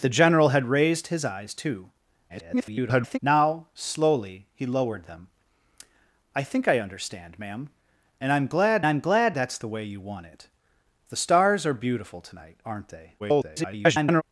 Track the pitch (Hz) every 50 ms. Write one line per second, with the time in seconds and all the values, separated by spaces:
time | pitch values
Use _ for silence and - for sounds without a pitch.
0 | - 131 110 127 165 170 170 160 156 143 127 143 127 117 135 143 151 160 165 160
1 | - - 170 160 135 120 95 98 104 104 - - - 156 123 92 92 - _ _
2 | _ _ _ _ _ _ 87 98 - - - 247 - - 107 - 123 110 123 127
3 | 117 - - 262 - 139 147 151 151 156 160 165 160 _ _ - - - - 156
4 | 156 156 156 127 101 95 92 95 101 _ _ _ 135 123 123 135 131 117 107 95
5 | 85 87 82 82 90 _ _ _ _ _ _ _ _ _ _ _ - _ _ _
6 | _ _ _ _ _ _ _ 139 139 - - 262 254 214 147 120 104 95 95 -
7 | - - - 92 87 82 80 95 107 101 101 117 147 147 _ _ _ _ _ _
8 | _ _ _ _ 135 135 143 143 139 123 - 170 196 220 220 208 160 151 151 143
9 | - 160 196 226 233 226 - 139 127 123 - - - 110 107 110 107 104 101 98
10 | 92 101 104 92 85 82 73 - - _ _ _ _ _ _ _ _ _ _ _
11 | _ _ 120 - - - 175 175 190 202 208 190 156 156 139 110 120 123 123 113
12 | 107 - - 87 - - - 85 80 82 82 _ _ 113 107 104 95 - - 82
13 | 80 78 _ _ 107 104 143 147 131 - - - 165 - 107 107 104 - - 151
14 | 151 147 170 160 - _